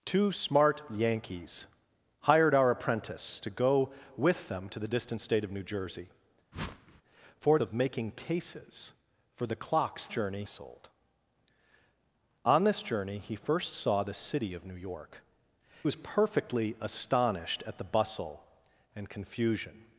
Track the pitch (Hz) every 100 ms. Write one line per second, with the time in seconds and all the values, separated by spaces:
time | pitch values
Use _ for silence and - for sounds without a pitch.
0 | - 185 208 175 - 143 151 147 - 107
1 | 113 113 - 90 80 - - _ _ _
2 | _ _ - 160 160 139 127 117 - 113
3 | - 90 - - 110 98 127 139 131 -
4 | - - 147 180 - 92 95 - 104 120
5 | - 113 - 110 101 98 95 104 92 -
6 | 90 _ _ _ _ - - - - -
7 | _ _ - _ 147 151 110 110 131 -
8 | 110 - - 170 - - - - - _
9 | _ _ _ - 120 110 - 156 135 -
10 | - 123 101 98 104 - 67 60 - _
11 | _ _ _ _ _ _ _ _ _ _
12 | _ _ _ _ 117 147 208 202 - 110
13 | 98 101 - 107 - 165 - - 123 101
14 | 101 92 - 147 107 87 92 90 92 85
15 | 76 - _ _ _ _ _ - 151 -
16 | - - 214 - - 120 107 117 110 -
17 | - 127 123 95 90 - - - 98 110
18 | 107 - 82 73 _ _ _ _ _ 107
19 | 98 104 95 - 113 107 95 - -